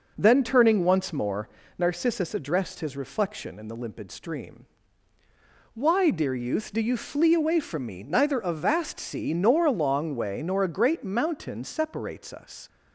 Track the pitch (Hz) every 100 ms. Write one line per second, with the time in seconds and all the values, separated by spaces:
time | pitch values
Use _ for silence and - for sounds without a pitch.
0 | _ - 190 269 247 254 226 214 175 190
1 | - 147 104 98 107 - - - 175 170
2 | 247 - 175 202 139 175 180 - 151 127
3 | 131 - 196 - 107 90 110 117 120 -
4 | 98 - 165 151 95 - 123 _ _ _
5 | _ _ _ _ _ _ _ 220 294 370
6 | 370 160 143 131 120 170 - 220 220 247
7 | - 285 320 339 311 339 - 156 120 92
8 | 123 180 277 269 185 160 175 330 330 -
9 | - 127 117 170 196 311 330 208 143 139
10 | 160 127 104 101 165 190 190 156 247 330
11 | 190 208 311 320 - 110 131 - - 147
12 | 104 82 - - - - - _ _